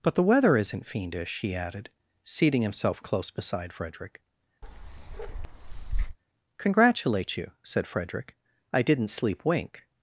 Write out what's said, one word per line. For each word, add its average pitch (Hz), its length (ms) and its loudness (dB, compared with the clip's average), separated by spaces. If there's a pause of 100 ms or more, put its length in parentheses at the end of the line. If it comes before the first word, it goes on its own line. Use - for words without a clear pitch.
"But 165 120 2
the 180 100 4
weather 220 320 6
isn't 101 300 2
fiendish," 87 560 -6
he 98 120 -2
added, 90 360 -8 (340)
seating 139 380 2
himself 101 400 0
close - 300 -2
beside 90 420 -2
Frederick. - 480 -12 (2250)
"Congratulate 196 800 2
you," - 140 -8 (120)
said - 240 0
Frederick. - 500 -6 (360)
"I 127 100 2
didn't 123 260 2
sleep - 360 0
wink." 151 400 -2 (180)